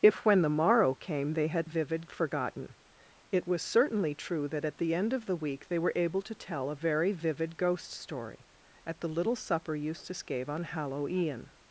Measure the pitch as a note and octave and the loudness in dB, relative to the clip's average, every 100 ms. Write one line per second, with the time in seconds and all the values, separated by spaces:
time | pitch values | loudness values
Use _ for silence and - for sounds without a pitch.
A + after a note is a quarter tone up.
0 | G#3+ - A3 G3+ D#3 D3+ E3+ A#3 D3 C3+ | 8 6 4 6 6 4 4 6 4 2
1 | - D3 C#3+ D#3 D#3 E3 E3 D#3+ D3 E3 | -4 -2 0 0 0 0 0 -2 -2 -4
2 | E3 - D#3 D3 B2 - - - _ - | -6 -4 -2 0 -2 -6 -12 -14 _ -20
3 | - - _ F#3 - F3 - A3+ D4 G#3 | -20 -20 _ -2 0 -2 2 4 4 2
4 | E3 D3 - E3 C#3+ D3 D3+ - E3 E3 | 0 -2 -4 -2 -2 -2 -4 -2 0 0
5 | A3 B3+ A3 F3 D3+ C#3 - E3+ F3 F3 | 0 -2 -2 -2 -2 -4 -4 0 0 0
6 | E3+ F#3+ - A3 - D#3+ C3 D3 D#3+ D#3 | 0 -2 -4 -12 -6 -4 -4 -2 0 2
7 | F3+ F3+ D#3+ D3+ E3 E3 F3+ F3+ - - | 0 0 -2 -2 -4 0 0 0 -4 -14
8 | - C#3 A2+ A#2+ - - - - - D#3+ | -8 -8 -8 -12 -20 -20 -20 -14 -12 -6
9 | E3 D#3+ G3 B3 - D#3+ - D3+ D3 E3 | -4 0 0 -2 -2 -2 -2 -4 -4 -6
10 | - F3+ - B2+ B2+ D3+ E3 D#3+ C#3+ C#3 | -8 -10 -4 -4 -2 -6 -6 -4 -4 -4
11 | D3 F#3 E3 A#2+ - - _ | -2 0 -2 -4 -12 -20 _